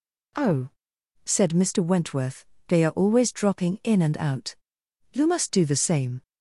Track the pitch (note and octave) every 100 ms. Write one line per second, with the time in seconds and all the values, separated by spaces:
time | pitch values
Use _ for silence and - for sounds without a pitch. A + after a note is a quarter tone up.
0 | _ _ _ - C4 C#3 B2+ _ _ _
1 | _ _ - - F3+ E3 F#3 - E3+ F#3
2 | D#3+ C#3 C3 - _ - - E3+ D#3+ -
3 | G3 A#3 A#3+ - G3+ F#3+ F3 G3 A3+ G#3
4 | D#3+ D3+ D3+ C3 - - _ _ _ _
5 | _ B3 D#4 F4 - G3 D3+ C#3+ - D#3
6 | B2+ B2+ _ _